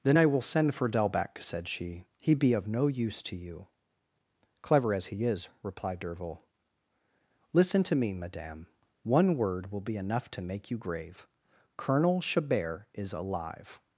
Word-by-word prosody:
"Then 140 Hz, +3 st, +7 dB
I 165 Hz, 0 st, +9 dB
will 140 Hz, -3 st, +4 dB
send 150 Hz, +3 st, +2 dB
for 125 Hz, -3 st, 0 dB
Delbecq," 110 Hz, -2 st, 0 dB
said 85 Hz, 0 st, -4 dB
she. 85 Hz, +1 st, -6 dB
"He 155 Hz, -, +4 dB
be 135 Hz, -4 st, +4 dB
of 105 Hz, -2 st, -1 dB
no 120 Hz, +7 st, +2 dB
use 120 Hz, -6 st, -2 dB
to 105 Hz, -, -7 dB
you, 85 Hz, -2 st, -12 dB, 0.9 s
clever 135 Hz, -9 st, +4 dB
as 95 Hz, -2 st, -1 dB
he 110 Hz, +3 st, -4 dB
is," 105 Hz, -7 st, -1 dB
replied 95 Hz, -2 st, -6 dB
Derville. 85 Hz, -2 st, -9 dB, 1.1 s
"Listen 185 Hz, +3 st, +6 dB
to 170 Hz, -, 0 dB
me, 120 Hz, -7 st, +1 dB
madame; 85 Hz, -2 st, -10 dB, 0.4 s
one 160 Hz, -, +5 dB
word 95 Hz, +1 st, -2 dB
will 100 Hz, -1 st, -6 dB
be 110 Hz, +2 st, -5 dB
enough 110 Hz, +5 st, -3 dB
to -, -, -8 dB
make 95 Hz, +4 st, -8 dB
you 120 Hz, -, -2 dB
grave. 85 Hz, -3 st, -8 dB, 0.5 s
Colonel 175 Hz, +7 st, +3 dB
Chabert 105 Hz, -, -1 dB
is 100 Hz, -2 st, -5 dB
alive!" 90 Hz, -3 st, -7 dB
105 Hz, 165 wpm, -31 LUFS, 90-135 Hz, 1.1 s, I